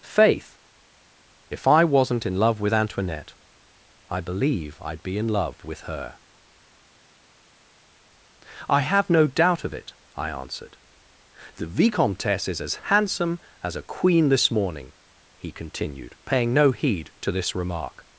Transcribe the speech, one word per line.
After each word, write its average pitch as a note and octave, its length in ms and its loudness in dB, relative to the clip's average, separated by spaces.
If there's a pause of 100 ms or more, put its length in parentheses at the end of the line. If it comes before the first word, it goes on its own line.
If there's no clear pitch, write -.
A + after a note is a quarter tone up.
Faith, - 560 2 (920)
if - 180 -4
I D#3 160 6
wasn't C3 400 2
in F#2 120 -2
love G#2+ 240 2
with G#2 120 2
Antoinette, F#2+ 640 -2 (760)
I F2+ 100 -4
believe F2+ 600 -2
I'd D#2+ 220 -10
be F#2+ 160 -4
in A2+ 100 -2
love F#2 360 -2
with D#2 180 -10
her." C#2+ 360 -10 (2500)
"I C#3 140 4
have F#3+ 280 0
no D#3+ 160 6
doubt E3 380 2
of D2 100 -6
it," - 200 -14 (220)
I D#2 140 -4
answered. C2 480 -12 (760)
"The - 100 -6
Vicomtesse A2 800 0
is F2+ 120 -6
as - 160 -6 (100)
handsome F#3 540 0 (220)
as F2 140 -4
a D2 60 -6
queen E3 460 4
this C3+ 240 2
morning," E2 400 -2 (440)
he E2+ 140 -8
continued C#2+ 640 -8 (120)
paying A#2+ 280 0
no C#3+ 160 6
heed G#2+ 400 -2 (120)
to G2 100 -2
this F#2 240 -4
remark. F2 500 -6 (120)